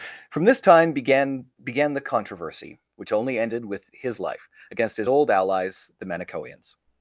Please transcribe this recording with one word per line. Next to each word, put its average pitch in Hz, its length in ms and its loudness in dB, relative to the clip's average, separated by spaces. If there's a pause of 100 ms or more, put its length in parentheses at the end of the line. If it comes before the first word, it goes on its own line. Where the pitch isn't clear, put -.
(280)
From 160 160 -2
this 247 160 6
time 165 320 8
began 135 540 0 (160)
began 143 320 -2
the 139 80 -4
controversy, 85 760 -8 (160)
which - 160 -8
only 120 260 -2
ended 113 280 -4
with 98 260 -10
his 120 280 -8
life, 80 280 -8 (240)
against 113 260 -4
his 110 120 -2
old 131 240 2
allies 95 680 0
the 95 60 -12
Manichoeans. 87 680 -12 (260)